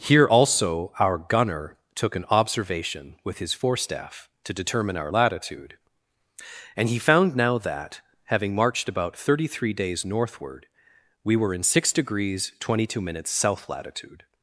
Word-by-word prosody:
Here 145 0 +8
also 100 -8 +4
our 95 -2 +2
gunner 85 -4 -1 0.2
took - - -3
an 90 -2 -6
observation 105 -5 -1
with - - -7
his - - -2
forestaff, 125 -1 -4 0.2
to - - -6
determine 95 +1 -2
our 75 -4 -6
latitude, - - -1 1.0
and 115 +2 +1
he 120 - 0
found 155 +6 +5
now, 120 0 +2
that 115 - -7 0.2
having 100 -2 -1
marched 115 +3 +1
about 85 -1 -4
thirty 145 +3 0
three 120 -7 -3
days 95 -4 -3
northward, 100 - -6 0.6
we 110 +2 +2
were 105 -4 0
in 90 - -7
six 165 - +5
degrees 100 - -2
twenty 110 -2 -1
two 115 +1 -5
minutes 85 -4 -6
south - - 0
latitude. - - -11
110 Hz, 150 wpm, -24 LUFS, 90-120 Hz, 1.0 s, Here